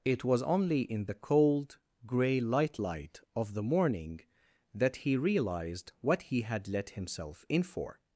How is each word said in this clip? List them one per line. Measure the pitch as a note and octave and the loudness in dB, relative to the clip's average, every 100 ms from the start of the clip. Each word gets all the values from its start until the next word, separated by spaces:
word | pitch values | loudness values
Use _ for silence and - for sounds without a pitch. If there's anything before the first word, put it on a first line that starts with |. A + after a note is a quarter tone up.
It | C3 B2 | 0 0
was | B2+ B2 | 2 2
only | C3 F#3 F#3 D3 | 2 0 2 0
in | - A2 | 0 -2
the | G#2 | -4
cold, | G#2 - D3 D3+ D3 C#3+ - _ _ A2+ | -6 2 6 6 4 -2 -16 _ _ -2
grey | B2 B2+ C3 | 2 2 2
light | A2+ B2+ D#3 - | 2 2 0 -2
light | F#2+ D#2+ D2 - _ | -4 -4 -8 -16 _
of | - G#2 | -4 -4
the | G#2 | -4
morning | G#2+ E3+ E3+ G2 D#2+ E2 _ _ _ _ _ | 0 2 2 0 -6 -12 _ _ _ _ _
that | G#2 B2+ - | 0 0 0
he | C#3+ C3 | 0 0
realized | E3 G3+ G#2 F2 E2 F2+ - _ | 2 0 0 -2 -6 -8 -12 _
what | B2+ F3+ | -2 -2
he | - B2+ | 0 -2
had | A2 A2 G2 | -2 -6 -2
let | G2+ G2+ | -4 -4
himself | - F#2 - D#2 D#2 - | -8 -8 -6 -8 -12 -2
in | D#3+ | -2
for. | F3+ - C#2 - _ | 0 -6 -8 -10 _